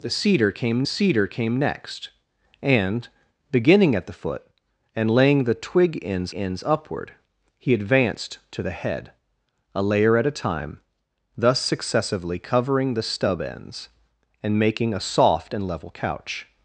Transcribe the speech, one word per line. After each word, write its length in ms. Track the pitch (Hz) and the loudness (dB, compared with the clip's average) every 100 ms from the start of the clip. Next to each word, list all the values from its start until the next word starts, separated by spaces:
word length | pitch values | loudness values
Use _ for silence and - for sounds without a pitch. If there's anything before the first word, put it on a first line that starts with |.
The 80 | 123 | -6
cedar 420 | - 208 180 104 | -2 2 4 4
came 320 | - 117 117 | 2 -2 0
cedar 420 | 135 - 202 117 95 | -2 0 2 2 0
came 320 | - 113 123 | -2 -2 0
next; 520 | 139 - - - - _ _ _ _ _ | -2 -2 -10 -14 -16 _ _ _ _ _
and, 480 | 139 123 95 113 - _ _ _ _ | 2 2 2 -2 -8 _ _ _ _
beginning 440 | 131 117 202 180 | 2 6 6 6
at 120 | 104 - | 2 -4
the 60 | |
foot 340 | 92 80 67 _ _ _ _ _ | -10 -8 -8 _ _ _ _ _
and 140 | - 110 | -2 2
laying 360 | 117 139 143 | 4 6 4
the 100 | 120 | 2
twig 440 | 151 - 180 180 - | -2 0 2 2 0
ends 320 | 95 92 90 | -4 -4 -4
ends 320 | 92 95 92 | -4 -6 -4
upward, 500 | - 151 - - - - _ _ _ _ | -2 -2 -2 -10 -10 -18 _ _ _ _
he 160 | - | 0
advanced 640 | 113 101 131 117 - - - _ | 0 4 2 2 -2 -12 -14 _
to 100 | - | -8
the 100 | 92 | -6
head, 400 | 82 98 69 - _ _ _ _ _ _ | -6 -6 -6 -10 _ _ _ _ _ _
a 80 | 98 | -4
layer 360 | 101 104 110 117 | 0 2 4 4
at 80 | 135 | 0
a 60 | |
time, 480 | 139 117 80 73 - _ _ _ _ _ - | -4 -4 -4 -6 -12 _ _ _ _ _ 0
thus 220 | 117 135 | 2 2
successively 760 | - 151 - 117 - 101 85 87 | -2 -4 -2 -2 -2 -6 -4 -8
covering 540 | - 123 127 135 135 | 0 0 2 0 0
the 80 | 110 | -2
stub 380 | - - 107 85 | -4 -2 -2 -2
ends 500 | 67 60 50 - - _ _ _ _ _ | -6 -8 -14 -16 -18 _ _ _ _ _
and 160 | 107 107 | -2 2
making 360 | 107 107 113 | 2 2 -2
a 60 | 95 | -2
soft 540 | - - 120 80 - | -2 2 4 2 -4
and 120 | 110 95 | -6 -4
level 240 | 80 87 | -6 -10
couch. 580 | - 101 73 - - - _ | -8 -6 -6 -10 -12 -14 _